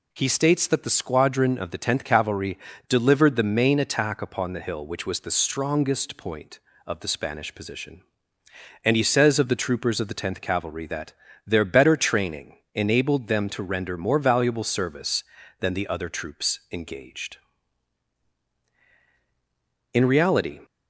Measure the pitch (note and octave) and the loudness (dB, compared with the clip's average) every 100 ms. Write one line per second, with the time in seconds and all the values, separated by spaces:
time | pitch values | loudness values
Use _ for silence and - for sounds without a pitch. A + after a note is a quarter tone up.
0 | _ - C3 - D#3+ E3+ - D#3 A#2 - | _ -4 -2 2 4 4 2 -2 0 -4
1 | - B2+ C3+ C3 C3 B2+ F#2 - - A#2+ | 0 2 4 2 0 0 -6 -4 -2 -2
2 | - A2+ G#2+ G2+ G2 F2+ - - _ B2 | 4 2 4 -2 -2 -6 -12 -20 _ 2
3 | B2 C#3+ D3+ A#2+ G#2 G#2+ C3 C#3+ C3+ - | 4 6 6 4 0 2 2 2 0 -2
4 | G#2+ G2+ G2 - F2+ F2+ F#2 D#2 D2+ E2+ | -2 -4 -8 -6 -6 -6 -8 -8 -8 -8
5 | - F2 - - D#2+ - C#3 D3 C#3 C3+ | -6 -6 -4 -4 -2 -4 -2 0 0 -2
6 | - - F#2 D#2 - - _ _ - D#2+ | -6 -10 -10 -10 -14 -20 _ _ -10 -8
7 | - - D2+ D2+ D2+ - - C#2+ - F#2 | -6 -6 -6 -8 -12 -14 -16 -14 -16 -18
8 | _ _ _ _ _ - - - A2+ A2+ | _ _ _ _ _ -20 -20 -2 2 2
9 | G#2 C#3 D3+ C#3 B2 B2+ - A#2+ B2 A2 | 4 6 6 6 0 0 0 0 0 -2
10 | G#2 - G2 F#2 - F2 E2 D#2 D#2+ D#2+ | -4 -4 -6 -6 -2 -4 -4 -10 -8 -8
11 | D#2 _ _ - - A2 G2 B2+ C#3+ D#3+ | -10 _ _ -20 0 2 4 6 6 4
12 | - A2 F#2 D2+ - - _ - G#2 A#2+ | 2 0 -2 -6 -14 -20 _ -2 2 2
13 | C3 C#3+ G#2+ A2 G2+ - F#2 F#2 F2+ F2 | 2 -2 0 -2 -2 -6 -6 -6 -4 -4
14 | F#2 D3 C3+ B2 A#2+ A#2 G#2+ - F2+ C#2+ | -2 0 2 2 0 -2 -6 -4 -6 -6
15 | - - _ - - _ F#2+ F#2 G2+ F2 | -8 -8 _ -20 -20 _ -4 -2 -4 -6
16 | F2 - D#2 - - - _ F2 D#2+ C#2 | -6 -8 -12 -6 -6 -6 _ -10 -10 -12
17 | B1+ - - - _ _ _ _ _ _ | -14 -14 -14 -16 _ _ _ _ _ _
18 | _ _ _ _ _ _ _ _ _ _ | _ _ _ _ _ _ _ _ _ _
19 | _ _ _ _ _ _ _ _ _ A#2+ | _ _ _ _ _ _ _ _ _ 2
20 | B2+ C#3 F3 C3+ E2 - - _ | 4 4 4 2 0 -10 -20 _